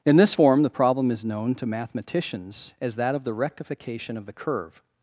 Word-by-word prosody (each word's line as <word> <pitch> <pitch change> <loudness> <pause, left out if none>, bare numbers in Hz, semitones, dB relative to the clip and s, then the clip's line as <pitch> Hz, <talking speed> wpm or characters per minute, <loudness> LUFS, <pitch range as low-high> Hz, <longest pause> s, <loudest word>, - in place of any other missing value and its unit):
In 145 0 +6
this 195 +4 +8
form 145 -4 +6
the 145 - +3
problem 130 0 +2
is 115 -1 -5
known 110 +3 -2
to 130 - -7
mathematicians 115 - -6
as 120 -3 -4
that 125 +3 0
of 140 -2 -6
the 115 - -3
rectification 130 -3 -6
of 105 -2 -12
the 100 - -14
curve. - - -6
125 Hz, 205 wpm, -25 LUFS, 115-145 Hz, -, this